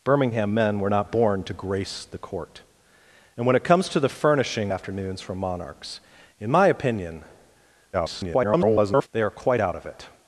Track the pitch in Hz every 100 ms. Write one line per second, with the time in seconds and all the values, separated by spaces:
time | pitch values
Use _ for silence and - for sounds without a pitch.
0 | - 143 127 113 104 110 107 104 98 101
1 | 101 113 113 98 87 90 95 98 98 -
2 | - - - 92 78 - - _ _ _
3 | _ - _ - 120 127 - 175 185 175
4 | 135 - 151 147 120 - 101 95 - 98
5 | 95 92 - 92 95 90 73 - - -
6 | _ - - _ 107 160 190 135 135 110
7 | 85 80 78 - _ _ _ _ _ 92
8 | 80 - 92 127 104 170 202 107 104 117
9 | - 113 107 - 139 123 95 80 78 -
10 | - -